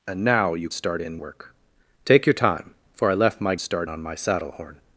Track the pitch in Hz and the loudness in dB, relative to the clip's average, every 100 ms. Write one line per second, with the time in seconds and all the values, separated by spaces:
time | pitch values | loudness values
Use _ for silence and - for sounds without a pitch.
0 | - 92 113 117 95 85 85 - 95 85 | -8 -2 2 4 2 -2 -6 -6 -4 -4
1 | 82 82 76 - - _ _ _ _ _ | -6 -8 -12 -16 -20 _ _ _ _ _
2 | - 135 147 - 117 80 - _ _ - | 6 6 6 2 2 0 -8 _ _ -2
3 | 104 95 110 - 98 92 - 87 85 80 | 0 4 2 2 -4 -4 -4 -4 -4 -8
4 | 80 78 - 90 76 - 78 71 _ | -10 -6 -2 -2 -4 -12 -16 -18 _